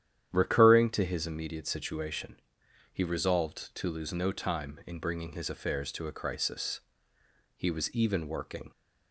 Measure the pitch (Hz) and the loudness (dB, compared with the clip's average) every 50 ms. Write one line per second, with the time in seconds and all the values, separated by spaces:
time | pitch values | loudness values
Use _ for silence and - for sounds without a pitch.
0 | _ _ _ _ _ _ - 90 90 - - - 113 113 113 117 117 113 - - | _ _ _ _ _ _ 2 2 2 4 8 10 10 10 10 8 6 4 2 0
1 | 95 85 90 82 80 82 80 78 80 78 82 78 76 - - - - - 78 78 | 0 0 0 -4 -4 -4 -4 -4 -4 -6 -6 -6 -6 -6 -6 -6 -6 -6 -6 -4
2 | 78 80 - - - - - - _ _ _ _ _ _ _ - - _ _ - | -4 -6 -6 -8 -10 -12 -14 -20 _ _ _ _ _ _ _ -20 -20 _ _ -2
3 | 92 82 85 82 82 95 90 87 82 78 - - - - _ - - 90 80 80 | 0 0 0 0 2 4 4 4 2 0 -4 -12 -14 -12 _ -4 -4 -2 -2 -2
4 | 78 76 90 87 90 98 92 - - 95 85 78 71 71 76 - - - 85 82 | -6 -4 -2 0 0 0 -2 -2 -2 -2 -2 -2 -4 -8 -12 -12 -10 -10 -8 -4
5 | - 85 85 85 82 78 73 85 80 - 76 - - 87 73 71 71 - - - | -4 -4 -4 -4 -6 -6 -6 -6 -6 -6 -8 -4 -4 -4 -2 -2 -4 -6 -8 -6
6 | 82 78 76 - - 73 64 - - - - - - - - - _ _ _ _ | -8 -8 -8 -6 -6 -6 -4 -4 -6 -6 -6 -6 -6 -8 -8 -8 _ _ _ _
7 | _ _ _ _ _ _ _ _ _ _ _ _ - 90 80 80 - - - 117 | _ _ _ _ _ _ _ _ _ _ _ _ -2 -2 -2 -2 -4 -4 0 0
8 | 113 107 98 85 80 73 78 76 71 _ - - - - _ _ _ _ _ _ | 0 2 0 -2 -2 -2 -4 -6 -6 _ -10 -10 -10 -12 _ _ _ _ _ _
9 | _ _ | _ _